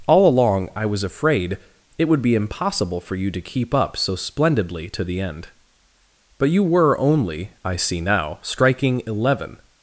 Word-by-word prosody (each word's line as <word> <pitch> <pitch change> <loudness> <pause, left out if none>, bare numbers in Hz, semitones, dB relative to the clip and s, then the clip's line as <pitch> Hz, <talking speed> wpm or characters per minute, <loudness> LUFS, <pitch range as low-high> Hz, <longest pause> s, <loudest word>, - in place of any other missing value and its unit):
All 190 0 +7
along 115 - +3
I 110 +2 -3
was 105 -1 -1
afraid 100 - 0 0.4
it 165 - +2
would 160 -3 +3
be 120 -1 +3
impossible 105 - -2
for 95 - -7
you 95 +1 -3
to 90 0 -7
keep 115 +8 -5
up - - +1
so 95 - 0
splendidly 95 - -1
to - - -5
the 90 +1 -5
end; 85 -3 -7 0.9
but 135 - +2
you 195 +6 +3
were 170 -5 +4
only, 110 - 0
I 95 -1 -3
see 90 0 0
now, 90 -4 -1
striking 130 -1 +1
eleven. 115 +5 -2
105 Hz, 170 wpm, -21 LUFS, 90-140 Hz, 0.9 s, All